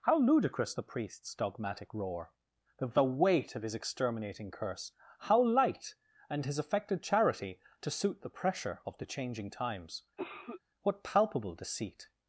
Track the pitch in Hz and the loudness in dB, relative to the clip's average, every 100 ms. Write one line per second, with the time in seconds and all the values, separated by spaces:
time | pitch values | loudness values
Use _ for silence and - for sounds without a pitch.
0 | - 311 247 311 165 - 113 - - 127 | 4 6 6 6 4 0 -2 -4 -6 -6
1 | 107 - - - 120 107 101 104 - 107 | -6 -10 -16 -4 -4 -2 -6 -6 -8 -6
2 | 95 87 82 _ _ _ _ _ 131 143 | -4 -4 -8 _ _ _ _ _ 0 2
3 | 135 131 190 170 - 120 107 110 - - | 2 4 6 6 2 -6 -4 -6 -6 -2
4 | 127 117 104 - 101 - 104 92 - _ | -2 0 -6 -8 -12 -6 -6 -6 -12 _
5 | - - - 226 240 240 269 - - _ | -20 -18 4 4 6 4 2 0 -12 _
6 | _ _ _ 147 139 143 - 202 - 190 | _ _ _ -4 -2 -4 -2 -2 0 -4
7 | - 208 196 107 98 92 _ _ - - | 2 4 4 2 -8 -10 _ _ -6 0
8 | 202 - - - 185 - 104 - - - | -2 -2 -12 -2 -2 -2 -6 -6 -8 -10
9 | 127 - 127 113 101 - 123 101 82 - | -10 -6 -4 -4 -8 -6 -6 -6 -10 -14
10 | _ - - - - 370 _ _ 202 196 | _ -12 -10 -10 -14 -16 _ _ -2 -2
11 | - 196 220 143 104 85 - - 101 - | 0 2 2 0 -6 -10 -10 -6 -8 -8
12 | - _ | -20 _